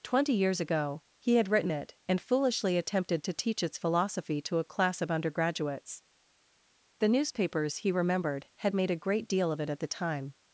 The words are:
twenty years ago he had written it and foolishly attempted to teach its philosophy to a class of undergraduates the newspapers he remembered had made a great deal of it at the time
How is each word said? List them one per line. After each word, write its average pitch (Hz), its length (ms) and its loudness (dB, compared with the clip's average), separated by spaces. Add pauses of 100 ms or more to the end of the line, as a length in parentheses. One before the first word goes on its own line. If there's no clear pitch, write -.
twenty 277 300 2
years 190 260 2
ago 151 440 -2 (160)
he 240 160 4
had 220 160 4
written 202 200 2
it 147 260 -4 (120)
and 185 140 2
foolishly 247 560 2
attempted 175 460 0
to 175 100 -4
teach - 280 -2
its 165 160 -2
philosophy 165 640 0
to - 160 -2
a 165 60 2
class 185 380 0
of 170 100 -2
undergraduates 160 880 -2 (1000)
the 214 100 4
newspapers 185 680 0
he 190 140 0
remembered 175 640 0
had 196 180 -2
made 185 160 0
a 175 60 2
great 202 320 -2
deal 180 240 0
of 156 80 -2
it 147 100 -2
at 147 100 -4
the 151 80 -4
time 143 460 -6 (200)